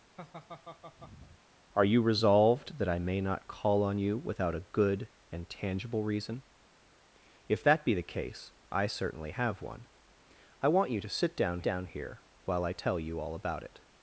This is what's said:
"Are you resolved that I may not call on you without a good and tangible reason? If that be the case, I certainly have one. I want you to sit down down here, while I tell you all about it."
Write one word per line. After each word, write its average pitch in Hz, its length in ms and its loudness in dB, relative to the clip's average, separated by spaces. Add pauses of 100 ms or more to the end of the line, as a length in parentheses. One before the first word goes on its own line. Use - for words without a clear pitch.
(1700)
"Are 101 100 6
you 110 160 6
resolved 110 800 6
that 98 100 0
I 87 80 2
may 90 240 0
not 95 260 -2
call 104 360 2
on 101 160 0
you 101 180 0
without 98 380 -2
a 90 100 -6
good 98 440 0 (220)
and 85 180 -8
tangible 107 540 -4
reason? 107 380 -4 (1040)
If 110 160 2
that 151 220 4
be 120 80 4
the 90 100 0
case, - 500 -8 (180)
I 101 160 0
certainly 78 440 -6
have 117 300 -4
one. 113 260 -12 (760)
I 135 40 2
want 175 240 2
you 110 80 0
to 95 100 -8
sit - 280 -2
down 90 260 0
down 92 240 -2
here, - 360 -10 (240)
while 90 180 0
I 87 100 -2
tell 95 260 -2
you 80 200 -6
all 76 160 -6
about 82 280 -6
it." - 180 -18 (200)